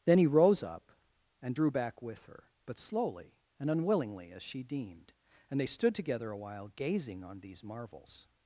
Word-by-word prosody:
Then 170 +1 +9
he 175 -3 +8
rose 170 +6 +7
up 80 0 -11 0.5
and 125 0 -5
drew 155 +2 +3
back 120 -4 -3
with 115 -5 -11
her - - -22
but - - -11
slowly - - -4 0.2
and 145 +2 -3
unwillingly 155 - 0
as 90 0 -14
she 130 -1 -8
deemed; 125 - -9 0.4
and 135 - -1
they 135 - +1
stood 230 - +2
together 115 - -4
a 100 - -8
while 100 0 -11
gazing 140 - -4
on 95 +1 -14
these 95 -2 -17
marvels. 110 +1 -14
120 Hz, 185 wpm, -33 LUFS, 100-155 Hz, 0.5 s, Then